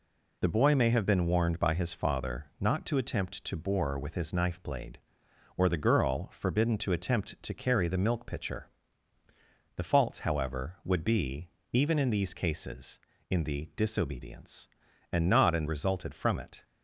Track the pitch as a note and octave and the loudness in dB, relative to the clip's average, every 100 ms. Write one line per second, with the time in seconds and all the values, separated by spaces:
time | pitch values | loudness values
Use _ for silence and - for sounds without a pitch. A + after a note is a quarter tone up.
0 | _ _ _ _ F2 G#2 C#3+ D3 A#2 A#2 | _ _ _ _ 0 4 4 4 4 4
1 | G2+ F#2+ E2+ F2 E2+ E2 E2 D#2+ F2 - | 4 4 4 4 2 2 0 2 -2 0
2 | D#2 C2+ B1+ B1 - _ G#2 C#3+ - C#3 | 0 0 -2 -6 -8 _ -2 -2 -2 -2
3 | B2+ A2 F#2 - - E2+ F#2+ G2 D2 C#2 | 0 -2 -2 -6 -6 -6 0 0 0 -2
4 | D2 - D#2+ F2+ F2 - D#2 B1+ A1+ A#1+ | -4 -4 -2 0 -2 -2 -6 -6 -6 -14
5 | _ _ _ _ _ - F#2 E2 G#2+ C3+ | _ _ _ _ _ 0 2 2 2 4
6 | D2 C2+ - - F#2 F2 A2+ G#2+ - E2+ | 2 0 -4 -4 -2 0 0 0 0 -2
7 | - A#2+ - - - F#2+ - A#2+ E2+ F2+ | 0 -2 -2 -10 -8 -4 0 2 2 2
8 | G#2 A#2+ - - - B2+ - _ _ _ | 0 0 -6 -8 -6 -8 -12 _ _ _
9 | _ _ _ _ _ _ _ - E2+ C#3 | _ _ _ _ _ _ _ -8 2 2
10 | B2 - - D2 C2+ C2 C#2 - - F#2 | 2 -2 -2 -2 -2 -4 -6 -8 0 0
11 | E2+ A2+ C2+ C#2 F2 _ _ A#2+ D3 D#3 | 2 0 0 -6 -10 _ _ 0 2 2
12 | C3 G#2 F#2+ - F2 D2+ - B1 - - | 2 2 0 -2 -2 -2 -6 -10 -12 -16
13 | _ _ _ F2+ C#2+ C#2+ D2+ - G#2+ - | _ _ _ -2 0 -4 -6 -2 -2 0
14 | D2 C2+ A#1 A#1 - - - _ _ _ | -2 -4 -10 -14 -12 -14 -14 _ _ _
15 | _ F2 E2 A#2 G2 E2 D2+ D2+ F#2+ F#2+ | _ 0 4 4 4 2 0 0 0 -2
16 | - - A#2 D#2+ - - _ _ | -6 -2 -2 -2 -6 -16 _ _